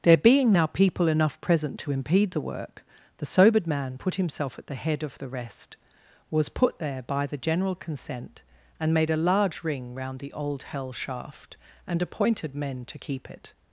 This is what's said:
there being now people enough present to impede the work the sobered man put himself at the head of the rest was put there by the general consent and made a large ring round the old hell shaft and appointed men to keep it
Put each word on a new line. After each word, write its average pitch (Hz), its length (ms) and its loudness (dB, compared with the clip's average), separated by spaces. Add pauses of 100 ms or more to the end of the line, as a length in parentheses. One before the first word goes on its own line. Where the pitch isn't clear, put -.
there 165 140 10
being 247 340 6
now 175 140 6
people 180 420 2
enough 156 340 2
present 156 400 0
to 147 100 -6
impede 175 400 2
the 151 100 -2
work 127 420 -8 (340)
the - 80 -6
sobered 202 420 4
man 135 320 -4
put - 160 -4
himself 156 420 -4
at - 80 -16
the 143 100 -8
head 147 280 -2
of 143 160 -10
the 139 80 -8
rest 123 500 -10 (540)
was 156 180 2
put - 300 0
there 135 240 -6
by 143 240 0
the 147 100 -6
general 180 380 -2
consent 139 680 -10 (380)
and 160 140 0
made 160 180 2
a 160 60 2
large 180 460 0
ring 131 300 -6
round 131 260 -8
the 139 140 -10
old 147 300 -6
hell 135 280 -8
shaft 127 640 -10 (300)
and 170 160 -2
appointed 180 540 -2
men 135 300 -6
to - 120 -14
keep 135 340 -8
it - 240 -16 (200)